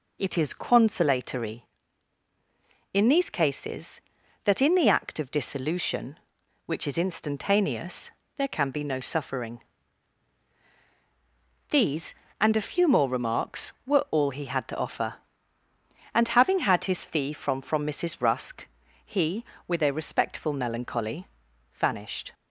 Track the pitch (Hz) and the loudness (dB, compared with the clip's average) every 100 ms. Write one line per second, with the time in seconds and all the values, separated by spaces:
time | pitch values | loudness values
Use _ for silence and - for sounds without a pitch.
0 | _ _ 185 - 147 - - 240 226 - | _ _ -2 0 0 -4 4 6 6 4
1 | 156 131 - 131 110 117 _ _ _ _ | 2 2 -2 -4 -4 -6 _ _ _ _
2 | _ _ _ _ _ _ _ _ _ 196 | _ _ _ _ _ _ _ _ _ 2
3 | 220 320 - - 151 135 - - 165 - | 4 4 2 0 0 0 -6 -8 -10 -12
4 | _ _ _ _ - - 285 359 220 160 | _ _ _ _ 0 4 4 4 4 2
5 | - - 139 151 - 127 135 175 - 113 | 0 -6 -2 -2 -2 -2 -2 -2 -2 -4
6 | 117 156 _ _ _ _ - 165 151 147 | -6 -14 _ _ _ _ -6 -4 -2 0
7 | 185 - 151 143 - 202 180 113 165 - | -2 -2 -4 -4 2 2 2 -2 -4 -6
8 | - _ _ - 269 - 139 147 147 131 | -6 _ _ -6 -6 -2 -2 -2 -4 -2
9 | - 160 - 131 117 120 _ _ _ _ | 0 0 -2 -6 -6 -10 _ _ _ _
10 | _ _ _ _ _ _ _ _ _ _ | _ _ _ _ _ _ _ _ _ _
11 | _ _ _ _ _ _ _ 294 180 151 | _ _ _ _ _ _ _ 2 2 0
12 | - - _ _ 220 214 - - 349 190 | -6 -12 _ _ 2 2 -2 2 4 4
13 | 135 123 120 120 - - - _ - 285 | 2 0 0 -2 -2 -6 -6 _ 0 0
14 | - 156 143 131 135 131 - - 123 - | 2 0 0 -4 -4 -4 -4 -6 -6 -4
15 | 110 - _ _ _ _ _ _ _ _ | -6 -6 _ _ _ _ _ _ _ _
16 | - - 233 240 262 381 233 180 - 185 | -2 0 2 4 4 2 2 2 2 -2
17 | - 156 139 151 - 131 - 151 147 147 | -2 -4 -4 -4 -2 -4 -2 -2 0 -2
18 | 170 - 120 123 - - - _ _ _ | -2 2 2 2 -2 -4 -18 _ _ _
19 | _ 202 156 202 - - - 170 147 139 | _ -2 0 -2 -8 -20 -4 0 2 0
20 | - - - - 156 143 120 117 123 120 | 0 0 0 -2 -4 -2 -2 -2 -4 -4
21 | 110 151 - _ _ _ _ _ 147 110 | -4 -6 -12 _ _ _ _ _ -2 -2
22 | 107 - - _ _ | -10 -12 -12 _ _